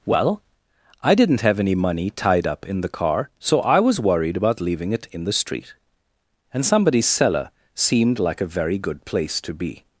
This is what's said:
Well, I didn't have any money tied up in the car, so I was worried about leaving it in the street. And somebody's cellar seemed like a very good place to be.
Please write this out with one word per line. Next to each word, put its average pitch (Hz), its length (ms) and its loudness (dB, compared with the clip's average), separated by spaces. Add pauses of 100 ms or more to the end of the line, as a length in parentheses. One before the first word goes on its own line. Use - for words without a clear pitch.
Well, 107 360 0 (640)
I 160 120 4
didn't 196 260 4
have 104 180 2
any 98 160 2
money 90 340 0
tied 90 360 0
up 76 220 -6
in 98 140 -4
the 87 80 -4
car, 85 400 -2 (100)
so - 220 0
I 139 180 4
was 233 200 0
worried 87 380 0
about 107 240 0
leaving 87 300 -4
it - 200 -6
in 82 120 -8
the 95 100 -2
street. - 400 -6 (800)
And 131 120 -2
somebody's 170 420 2
cellar 85 440 0 (220)
seemed 120 460 2
like 85 220 -2
a 98 40 0
very 85 320 -2
good 85 280 -6
place 82 360 -4
to 90 120 -10
be. 80 320 -8 (160)